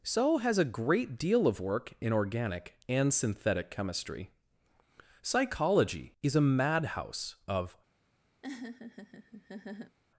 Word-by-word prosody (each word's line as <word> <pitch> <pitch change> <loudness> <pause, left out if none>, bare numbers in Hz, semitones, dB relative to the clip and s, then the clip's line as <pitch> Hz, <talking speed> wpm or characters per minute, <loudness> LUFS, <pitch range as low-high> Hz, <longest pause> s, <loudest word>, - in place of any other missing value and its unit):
So 295 +8 +3
has 240 -5 +1
a 180 - +5
great 120 +1 -1
deal 215 - +3
of 100 - +1
work 95 +1 -4
in 115 - -2
organic 110 0 -3
and 135 +2 +2
synthetic 105 -8 +1
chemistry. 95 -4 -6 0.9
Psychology - - +1
is 145 +1 +1
a - - +6
madhouse 145 +2 0
of 90 -2 -4
125 Hz, 100 wpm, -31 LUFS, 100-150 Hz, 0.9 s, a